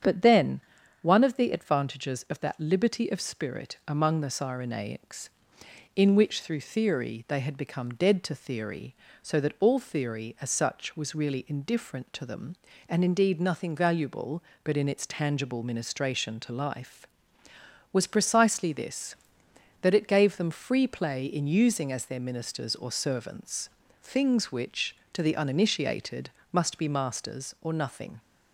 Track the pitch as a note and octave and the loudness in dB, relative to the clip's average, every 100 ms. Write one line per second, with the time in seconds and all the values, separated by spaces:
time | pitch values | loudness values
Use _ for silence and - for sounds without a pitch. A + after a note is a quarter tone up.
0 | - G3+ A#3 A3 C3 C3+ _ _ _ _ | 2 6 8 8 6 -2 _ _ _ _
1 | E3 G3+ C4 B3 A#3+ - - C#3+ C#3 C3+ | 4 6 6 4 0 0 2 2 2 -6
2 | C#3+ B2+ - D3 D3 - D#3 F#3 A3 - | -6 -6 -6 -6 -4 -4 0 2 2 0
3 | A#3 F#3+ - - C#3 - - - - D3 | -2 -2 -6 -6 -6 -6 -10 -14 -4 2
4 | D#3 D#3+ C#3 - C3 B2+ B2 A2+ G#2 - | 2 2 -2 -4 -6 -6 -6 -6 -6 -10
5 | _ - - _ _ _ - - _ - | _ -16 -16 _ _ _ -20 -20 _ 4
6 | G3 G3+ G#3+ - - D#3 - A3 A3 C#3+ | 6 8 4 2 -6 -8 -4 -2 0 0
7 | A#2 A2+ - C#3+ C3 C3+ C#3 - B2 A#2 | -2 -8 -4 -2 -2 -6 -8 -6 -8 2
8 | F#3 F#3+ - C#3+ - A#2+ G#2+ - B2 _ | 4 4 0 -10 -6 -6 -6 -8 -12 _
9 | - - - D#3 C#3+ - G#3+ C4 - D#3 | -20 -20 -2 0 0 2 4 4 -2 -4
10 | A#2+ A2 A2 - C3+ - C#3+ - - - | -4 -6 -10 -10 -6 0 0 -2 -12 -8
11 | D3 D#3 D3 C3 - C#3+ C#3 A#3 - C3 | -8 -4 -2 -4 -4 -6 -2 -4 -4 -12
12 | - - B2+ - C#3 F3+ _ - - E3+ | -12 -14 -10 -10 -10 -14 _ -20 -2 2
13 | F3+ F3+ G3 D#3+ F3+ E3+ F3 D3+ F3 E3+ | 2 4 2 2 0 -2 -6 0 2 2
14 | C#3 - - D#3+ _ _ - D3 C#3+ - | -2 -6 -8 -8 _ _ -4 0 -2 -4
15 | - - D3 C#3+ C3 A#2+ A#2+ A#2 A#2 - | -8 -2 -2 0 -2 -4 -4 -6 -6 -4
16 | C#3 B2 - A2 - A#2+ C#3+ - B2 - | -2 -2 -6 -8 -8 -6 -4 -6 -12 -20
17 | - _ _ _ - - - - _ F#3+ | -20 _ _ _ -20 -20 -20 -20 _ -2
18 | - G#3+ - A3+ A3 - F3 C3+ - - | 2 0 4 6 6 4 -4 -4 -8 -10
19 | - - _ _ _ - _ _ F#3 G#3 | -14 -16 _ _ _ -20 _ _ 4 4
20 | - G3+ G3+ - E3+ - - C4 C4 - | 4 6 6 4 -4 -4 0 2 2 0
21 | D#3+ C3 C3+ D3+ C#3+ F3+ A#3+ - C#3 C3 | -4 -2 -4 -2 2 6 4 4 -4 -4
22 | - B2+ B2+ B2 A#2 - A#2 - B2 - | -6 -6 -6 -6 -8 -8 -6 -6 -4 -4
23 | D3+ B2+ - - - - - _ _ _ | -2 -2 -6 -14 -10 -10 -10 _ _ _
24 | - C4 C#4 B3 - B2 A#2+ - - - | -4 0 2 2 0 -4 -6 -6 -8 -8
25 | _ - D#3 - C#3+ C#3 - - C3 A#2 | _ -2 0 0 0 2 2 2 -2 -4
26 | - B2 C3 _ _ F3+ - - D3+ C#3+ | -6 -10 -10 _ _ 0 0 -2 -2 0
27 | C3 - - A#2 C3+ - D#3+ D#3+ C#3 - | -2 -6 -10 -10 -12 -8 -6 -4 -4 -6
28 | - A#2 _ _ _ | -14 -14 _ _ _